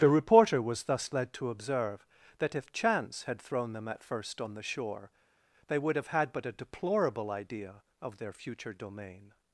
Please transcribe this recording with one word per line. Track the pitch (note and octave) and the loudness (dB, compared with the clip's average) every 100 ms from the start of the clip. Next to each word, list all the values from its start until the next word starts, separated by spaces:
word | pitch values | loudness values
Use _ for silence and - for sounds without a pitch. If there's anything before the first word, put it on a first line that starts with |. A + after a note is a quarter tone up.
The | D3 | 8
reporter | D3+ - A3+ G#3+ C3+ | 6 10 8 10 2
was | A2+ A#2 | 0 -4
thus | - C3 - | -2 -2 0
led | C#3 B2 | -4 -4
to | - B2+ | -4 -6
observe | G#2+ G#2+ C3 A2 G2+ - _ - _ | -4 -2 -2 -2 -6 -16 _ -20 _
that | D3+ | -4
if | D3 - | -4 -6
chance | - A#3 G3+ G#2+ - | 0 2 2 -2 -8
had | - A2+ | -6 -8
thrown | - B2+ A#2+ | -4 -4 -4
them | A2 A2 | -6 -8
at | A2 | -8
first | - A#2+ G#2 - | -6 -6 -6 -8
on | A2+ | -8
the | G#2 | -8
shore, | G#2 - A2+ G2+ G2+ _ _ _ _ _ - | -8 -6 -6 -8 -12 _ _ _ _ _ -4
they | D3 | -2
would | D3+ D3 | 0 0
have | - | 0
had | E3 D3 | 0 0
but | C3+ B2 | -2 -6
a | |
deplorable | - - - E3+ G#3+ D#3+ A2+ G#2 | -8 -12 -6 0 2 2 0 -4
idea | G2+ G2+ A2 F#2+ G2+ _ _ | -6 -6 -8 -8 -12 _ _
of | C3 G2+ | -12 -8
their | G#2+ | -12
future | - - A#2 A#2 | -10 -12 -10 -10
domain. | F#2+ G#2+ G2+ G2 F#2 G2+ _ _ | -10 -12 -10 -12 -16 -20 _ _